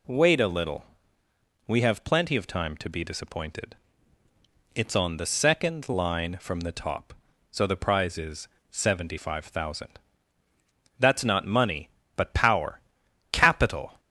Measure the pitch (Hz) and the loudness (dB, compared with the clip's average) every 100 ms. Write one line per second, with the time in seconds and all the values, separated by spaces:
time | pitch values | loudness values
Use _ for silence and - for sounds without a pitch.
0 | - 127 170 156 107 87 80 71 - _ | -4 4 6 6 2 2 -2 -6 -12 _
1 | _ _ _ _ _ _ - 117 117 104 | _ _ _ _ _ _ 0 2 2 0
2 | - 160 175 131 - 92 80 78 - 85 | 0 0 2 -4 -2 -4 -4 -6 -8 -6
3 | 82 - - 85 78 - - - _ _ | -6 -8 -8 -8 -8 -10 -14 -18 _ _
4 | _ _ _ _ _ _ _ - 110 104 | _ _ _ _ _ _ _ -4 0 0
5 | 87 80 82 - 147 156 170 165 139 92 | 0 -2 -4 2 2 2 -2 -4 -4 -2
6 | 87 85 82 85 - 87 85 - 78 71 | 0 -2 -4 -6 -6 -4 -4 -6 -6 -6
7 | - - _ _ _ - 98 92 - 98 | -10 -20 _ _ _ -2 0 0 2 2
8 | 92 82 78 76 - _ _ - 107 90 | 0 -4 -10 -12 -16 _ _ -2 0 0
9 | 82 78 - 78 - - 78 73 - - | -4 -6 -6 -6 -6 -6 -6 -8 -14 -18
10 | _ _ _ _ _ _ _ _ _ _ | _ _ _ _ _ _ _ _ _ _
11 | 127 131 120 98 - 117 117 76 - _ | 2 4 0 0 2 0 2 -2 -10 _
12 | _ - 92 - 120 98 73 - _ _ | _ -4 -2 4 4 4 0 -10 _ _
13 | _ _ _ - - - 123 73 65 - | _ _ _ 4 4 6 0 0 -10 -16
14 | _ | _